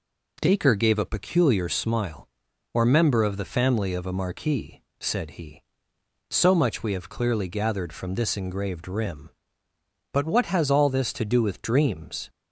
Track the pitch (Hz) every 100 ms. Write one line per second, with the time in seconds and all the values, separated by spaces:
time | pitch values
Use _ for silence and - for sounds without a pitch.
0 | _ _ _ _ 170 202 143 104 113 104
1 | 95 104 - 170 165 101 87 - 113 113
2 | 92 73 - _ _ _ _ 120 117 147
3 | 165 120 104 98 95 123 131 117 98 90
4 | 90 95 92 - 156 135 78 - _ _
5 | - 101 80 - 78 73 _ _ _ _
6 | _ _ _ - 180 185 123 - 110 92
7 | - - 120 113 92 101 110 101 85 -
8 | 95 95 113 - 92 95 101 85 92 98
9 | 107 73 71 _ _ _ _ _ _ _
10 | _ 139 151 208 - 180 139 143 147 131
11 | 127 - 107 123 110 - - 127 147 78
12 | 80 - - _ _